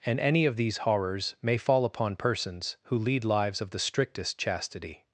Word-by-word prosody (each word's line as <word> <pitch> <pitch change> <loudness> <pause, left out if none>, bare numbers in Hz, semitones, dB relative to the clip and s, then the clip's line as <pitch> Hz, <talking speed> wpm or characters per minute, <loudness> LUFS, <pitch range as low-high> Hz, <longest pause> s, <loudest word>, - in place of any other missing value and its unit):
And 120 +2 +1
any 155 +4 +5
of 140 -5 +2
these 115 -3 0
horrors 100 -3 0
may 120 +1 +2
fall 130 +2 +4
upon 110 -3 -2
persons 95 -5 -2
who 125 - -1
lead 125 +2 0
lives 105 -2 +1
of 100 -4 -7
the - - -6
strictest - - -1
chastity. - - -5
115 Hz, 185 wpm, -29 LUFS, 100-125 Hz, -, any